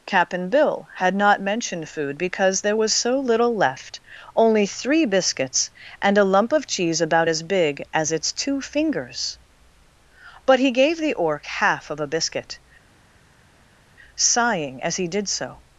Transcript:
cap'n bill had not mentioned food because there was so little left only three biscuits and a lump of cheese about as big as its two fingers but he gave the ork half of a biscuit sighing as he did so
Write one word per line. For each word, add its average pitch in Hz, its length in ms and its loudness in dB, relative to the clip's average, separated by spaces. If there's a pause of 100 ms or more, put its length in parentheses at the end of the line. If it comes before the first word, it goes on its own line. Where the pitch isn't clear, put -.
cap'n 180 420 0
bill 254 460 2
had 185 180 0
not 202 300 4
mentioned 196 480 -6
food 143 260 -6
because 190 460 0
there 208 140 0
was 220 200 0
so 254 260 0
little 240 360 2
left 139 440 -2 (360)
only 214 320 4
three 302 380 0
biscuits 180 680 -2 (280)
and 202 180 2
a 202 60 6
lump 196 280 4
of 302 160 0
cheese 165 340 -2
about 165 280 2
as 160 160 -2
big 165 380 0 (120)
as 156 180 0
its 160 220 -4
two 277 260 -4
fingers 262 800 -4 (1080)
but 262 140 6
he 269 120 4
gave 277 260 4
the 311 160 0
ork 151 320 -2
half - 440 0
of 151 120 -6
a 147 60 -2
biscuit 147 520 -6 (1600)
sighing 175 680 -2
as 170 140 -4
he 185 100 -4
did 190 220 -4
so - 320 -8 (180)